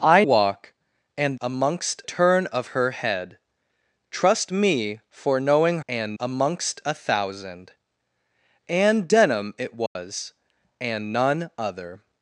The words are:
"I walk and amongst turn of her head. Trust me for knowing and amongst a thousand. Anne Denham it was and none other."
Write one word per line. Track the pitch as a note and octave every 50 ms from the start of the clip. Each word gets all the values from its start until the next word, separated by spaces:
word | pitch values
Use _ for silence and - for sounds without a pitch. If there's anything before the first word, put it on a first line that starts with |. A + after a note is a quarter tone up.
| B2
"I | D#3 E3 G3
walk | G#3+ C#3+ B2 G#2+ G2+ G2 G2+ _ - - _ _ _ _ _ _ _ _ _
and | - D3 C#3 C3+ B2+
amongst | B2 B2 C3 C3 C#3 C#3+ E3+ F3 - - - -
turn | - - - - F3 F3+ F#3 F#3 F#3
of | - - B2+ B2 -
her | - C3 B2 C3
head. | B2+ - - A2+ G2+ F#2 F#2 F2+ - _ _ _ _ _ _ _ _ _ _ _ _ _ _ _
Trust | - - - F#3 A3+ - - -
me | F#3 G3 G#3 G3 E3 B2 A2 G#2 G#2+ A2+ _ _
for | _ - - C#3+ C3+ C3
knowing | C3+ C#3 D3 D3+ E3 E3+ F3 E3 C#3+
and | - B2 A#2 A2 G#2+ G#2 -
amongst | B2 B2+ B2+ C3 C3+ D3 E3+ - - - - - _
a | D3 D#3
thousand. | - - - A#2 G#2 G2+ G2 G2 G2 G2 F#2+ F2+ F2+ F#2 - _ _ _ _ _ _ _ _ _ _ _ _ _ _ _ _ _ _ _ -
Anne | E3+ F3+ G3 G#3 A3 A3+ F#3
Denham | D3+ G#3+ A3+ G#3+ D#3 A#2+ G#2 G2+ G#2 -
it | - B2+ - A2+
was | A#2 A2+ A2 _ F2+ F2+ F#2 G2+ - - - _ _ _ _ _ _ _ _ _ _
and | B2 A#2+ A2+ G#2+ G#2+ G#2
none | A2 A#2+ C3 C#3 D3 D#3+ E3+ D#3+ _
other." | - A2+ G2+ F2+ F#2 F2 E2+ F#2 G#2+ _ _ _ _